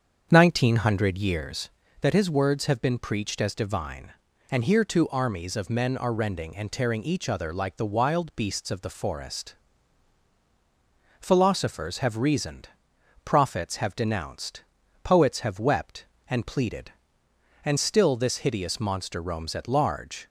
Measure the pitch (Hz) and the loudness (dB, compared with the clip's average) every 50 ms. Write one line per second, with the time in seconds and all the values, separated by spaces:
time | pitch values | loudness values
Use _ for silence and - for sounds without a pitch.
0 | _ _ _ _ _ _ 170 165 170 175 - - 139 117 113 110 92 110 104 92 | _ _ _ _ _ _ 8 8 8 8 6 4 4 4 4 4 2 2 2 4
1 | 107 98 90 92 104 98 87 78 69 67 - - - - _ _ _ _ _ - | 2 0 0 0 -2 0 0 -2 -4 -6 -10 -10 -12 -12 _ _ _ _ _ -2
2 | - 139 143 196 208 180 151 139 139 139 143 139 - - 143 120 - 131 123 117 | 0 2 4 4 2 2 2 2 2 2 2 0 0 -2 -2 0 0 -2 -2 -2
3 | - - 117 104 101 - - - 110 101 - - 113 98 107 90 78 69 65 64 | -4 -4 -4 -4 -4 -6 -4 -2 -2 -4 -2 -4 -4 -2 -2 -4 -4 -6 -10 -14
4 | - - - _ _ _ _ _ _ _ 143 127 117 151 202 226 214 - - 180 | -16 -18 -20 _ _ _ _ _ _ _ -4 -2 2 4 4 4 2 2 2 2
5 | 156 - - 131 131 123 101 87 85 90 - 110 95 - 113 117 123 127 131 - | 2 2 0 -2 -2 -2 -2 -4 -6 -6 -4 -6 -4 -2 -2 0 0 0 -2 -2
6 | 123 123 117 107 107 104 95 82 80 80 - 98 107 104 - - 127 120 113 110 | -2 -2 -2 0 0 -2 -2 -4 -8 -10 -8 -8 -8 -6 -4 -2 0 0 0 -2
7 | - 156 180 185 - - 117 - 87 80 82 92 95 95 - - 117 104 101 113 | -2 -4 -4 -4 -2 -4 -2 -2 -2 -4 -4 -4 -4 -4 -4 -4 -4 -2 0 0
8 | 123 139 160 175 175 151 _ - 113 98 - - _ - 104 92 - 95 - - | 0 2 0 -2 -4 -6 _ -4 -4 -4 -4 -6 _ -6 -8 -6 -8 -12 -10 -6
9 | - 104 82 73 67 - - - - - - _ _ _ _ _ _ _ _ _ | -6 -4 -4 -6 -8 -10 -10 -12 -12 -14 -20 _ _ _ _ _ _ _ _ _
10 | _ _ _ _ _ _ _ _ _ _ _ _ _ _ _ _ _ _ _ _ | _ _ _ _ _ _ _ _ _ _ _ _ _ _ _ _ _ _ _ _
11 | _ _ _ _ - - 190 180 185 196 185 - - 117 - - 78 80 - - | _ _ _ _ 2 4 4 6 6 4 4 2 -2 -4 -4 -4 -6 -6 -4 -2
12 | 135 123 104 110 123 151 151 123 - 78 69 64 - - _ _ _ _ _ _ | -2 -2 0 0 0 2 2 0 -2 -6 -10 -14 -20 -20 _ _ _ _ _ _
13 | _ _ _ _ _ - - 147 139 - - 92 85 - - - 120 104 - - | _ _ _ _ _ 2 4 4 4 4 0 -6 -4 -4 -6 -4 -4 -6 -2 -2
14 | 117 110 110 95 76 67 - - - - - - _ _ _ _ _ _ _ _ | 0 0 0 -2 -4 -8 -12 -12 -12 -12 -12 -14 _ _ _ _ _ _ _ _
15 | _ - 185 175 151 123 - - - 113 92 98 110 139 135 82 - _ _ - | _ 4 6 6 6 4 2 -2 -4 -4 -4 0 0 0 0 0 -2 _ _ -20
16 | - _ _ _ _ - 127 120 110 - - 147 127 104 - 67 - - _ _ | -20 _ _ _ _ -4 -4 -4 -4 -4 -2 -2 -2 -2 -4 -8 -14 -16 _ _
17 | _ _ _ _ _ _ _ _ _ _ _ _ _ 151 147 139 - - - 214 | _ _ _ _ _ _ _ _ _ _ _ _ _ -2 0 0 0 2 4 4
18 | 202 156 131 113 127 120 - - - 143 113 101 90 82 - - 110 101 95 95 | 6 6 4 2 0 -2 -2 0 -2 -2 0 0 -4 -4 -4 -4 -2 -2 -2 -4
19 | - - - 90 85 90 85 80 80 78 - 85 - - 127 147 143 104 73 - | -6 -8 -8 -8 -6 -6 -6 -6 -6 -6 -8 -8 -4 0 0 2 2 0 -2 -4
20 | 62 - - - - _ | -8 -14 -16 -16 -16 _